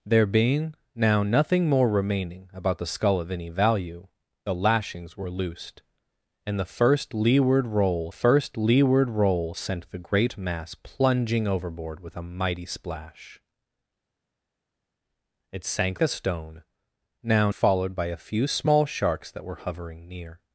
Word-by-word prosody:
There 110 +1 +5
being 130 +10 +2 0.2
now 110 -2 +3
nothing 150 - +2
more 130 -3 +4
remaining 95 -3 -2
about 95 0 -2
the 85 - -5
skull 95 +2 +1
of 85 - -10
any 85 -2 -6
value, 95 -2 0 0.4
the 95 - -2
lashings 90 -4 -1
were 95 -3 -7
loosed, 90 -1 -8 0.6
and 105 -1 -4
the 95 - -1
first 125 +7 +2
leeward 130 +4 +3
roll 95 -6 0
first 130 +6 +2
leeward 130 +3 +4
roll 95 -6 0
sent 90 -1 -6
the 90 - -9
great 100 +7 0
mass 85 -4 -6
plunging 120 -4 0
overboard 85 -4 -5
with 85 -1 -15
a 85 - -8
mighty 90 0 -4
splash. 80 -3 -11 2.1
It - - -9
sank 95 0 -1
a 160 - +5
stone, 80 - -5 0.6
now 110 -2 +3
followed 95 -2 +1
by 85 - -2
a 85 0 -5
few 110 - -2
small 150 0 +3
sharks - - -3
that - - -11
were - - -9
hovering 85 -1 -10
near. 85 -2 -13
95 Hz, 145 wpm, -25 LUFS, 85-115 Hz, 2.1 s, There